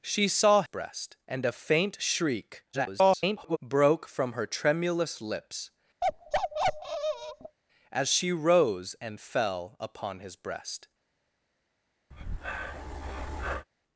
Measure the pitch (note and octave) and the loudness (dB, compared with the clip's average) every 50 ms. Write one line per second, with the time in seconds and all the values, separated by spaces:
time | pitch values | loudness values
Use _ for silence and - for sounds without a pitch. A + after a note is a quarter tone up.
0 | - - - G#3+ G#3 F#3+ - - - G#3 G#3 G3+ E3+ - - F#2+ E2 - - - | -6 -4 0 2 2 2 4 4 6 8 8 6 4 2 -6 -8 -8 -8 -10 -14
1 | - - - _ _ - C3 C3 B2 A#2+ - - - - D#3 D#3+ F#3 G#3 - - | -14 -14 -16 _ _ -8 -6 -2 -2 -2 -2 -4 2 4 4 4 4 0 -2 -4
2 | - - - - F3 D3+ B2 G2 - _ - - _ _ - C#3 C3 F#3 G3 G3 | -2 -2 0 2 2 2 2 0 -4 _ -20 -20 _ _ -4 -4 -4 -4 4 6
3 | F#3+ F#3+ F#3 - - F#3 G#3+ - - - D#3+ - C3+ A#2+ C3+ C#3 C#3+ C#3+ D#3+ E3 | 6 6 6 4 2 -2 -2 -4 -4 -4 -4 -4 -2 0 4 6 6 6 6 4
4 | - - - - C3+ B2 A2 B2 A2 - - - - D3+ D3+ E3+ E3+ F3 E3+ E3+ | -2 -8 -2 -2 -2 -2 0 -4 -4 -4 -6 2 2 2 2 4 0 0 0 0
5 | E3+ D3 - - A2 G#2+ G#2 E2+ - _ - - - - _ _ _ _ _ _ | -2 -2 -4 -8 -6 -4 -4 -4 -6 _ -12 -12 -12 -12 _ _ _ _ _ _
6 | F5 F#5+ - _ - - - F#5+ G#5+ D#5 D5+ D5+ - D#5+ - D5+ D5+ D5 D5+ D#5 | -2 -2 -2 _ -6 -2 0 0 0 0 -2 0 0 0 0 -2 -8 -6 -6 -2
7 | D5 D#5 C#5+ A#4 A#4+ - C5+ _ - - _ _ _ _ _ _ _ _ - B2+ | -2 -2 -4 -4 -8 -12 -14 _ -18 -20 _ _ _ _ _ _ _ _ -4 -4
8 | C#3 C3+ - - F#3 F3+ F3+ D#3+ D3 E3 F3 F3+ D#3 A#2 G2 F2+ F#2 - - _ | -2 0 0 0 0 -2 -4 0 4 6 6 6 6 4 0 -4 -8 -12 -14 _
9 | B2 A2+ G#2+ G2+ - - - C3+ A2+ G2+ F#2 F2+ F2 F#2 A#2 _ A2 A2 _ - | -10 -10 -10 -12 -16 -4 -2 0 0 0 -2 -4 -8 -10 -10 _ -12 -10 _ -8
10 | - G2+ F#2+ F2+ G2+ F#2+ - _ - G2 E2 - - - - - - _ _ _ | -6 -6 -6 -8 -10 -14 -14 _ -8 -8 -8 -8 -8 -12 -14 -14 -16 _ _ _
11 | _ _ _ _ _ _ _ _ _ _ _ _ _ _ _ _ _ _ _ _ | _ _ _ _ _ _ _ _ _ _ _ _ _ _ _ _ _ _ _ _
12 | _ _ - - - - - - - - - - - - - - - - - - | _ _ -16 -12 -6 -6 -6 -6 -6 -8 -8 -8 -8 -10 -10 -10 -10 -10 -10 -10
13 | - - - - - - - - - - - - - _ _ _ _ _ _ | -10 -8 -8 -8 -8 -6 -6 -6 -4 -4 -6 -6 -8 _ _ _ _ _ _